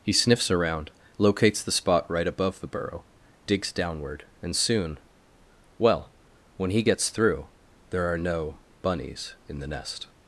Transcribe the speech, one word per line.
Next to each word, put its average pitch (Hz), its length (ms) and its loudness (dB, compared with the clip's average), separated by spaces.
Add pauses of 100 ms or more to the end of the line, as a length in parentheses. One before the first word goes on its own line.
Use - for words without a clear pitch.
He 104 120 0
sniffs - 360 4
around, 82 420 0 (260)
locates 104 440 4
the - 100 -6
spot - 380 2
right 85 180 0
above 92 320 -2
the - 80 -10
burrow, - 380 -8 (400)
digs 98 260 0
downward, 76 540 -6 (160)
and 87 140 -6
soon 90 440 0 (800)
well, 101 300 2 (460)
when 95 120 -2
he 110 140 2
gets 107 280 2
through 82 380 0 (440)
there 87 220 0
are 85 40 -2
no 82 420 -4 (240)
"Bunnies" 71 540 -4 (100)
in 76 120 -10
the 69 80 -8
nest. - 420 -10 (180)